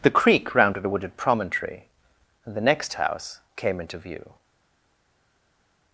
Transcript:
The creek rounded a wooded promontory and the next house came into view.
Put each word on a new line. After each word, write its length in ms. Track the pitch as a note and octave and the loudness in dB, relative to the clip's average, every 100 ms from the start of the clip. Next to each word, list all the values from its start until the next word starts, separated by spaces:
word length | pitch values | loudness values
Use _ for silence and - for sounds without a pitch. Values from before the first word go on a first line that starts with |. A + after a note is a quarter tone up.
The 100 | - | 4
creek 440 | - A#3 E3+ - | 4 4 4 2
rounded 280 | B2+ G2+ G2 | 4 4 4
a 60 | G2 | -2
wooded 300 | G2 F#2 - | -2 -4 -4
promontory 680 | - A#2 F#2 - - - _ _ _ _ _ _ | 0 0 -2 -6 -6 -12 _ _ _ _ _ _
and 100 | - | -10
the 60 | G#2 | 0
next 320 | A#2 D3+ - | 2 2 -2
house 480 | - - - - - _ - | -4 -4 -4 -12 -18 _ -4
came 240 | A2+ F#2 | -4 -4
into 160 | E2 F2 | -8 -12
view. 400 | F2+ D#2 - - _ _ _ _ _ _ _ _ _ _ _ _ _ _ _ | -12 -12 -14 -20 _ _ _ _ _ _ _ _ _ _ _ _ _ _ _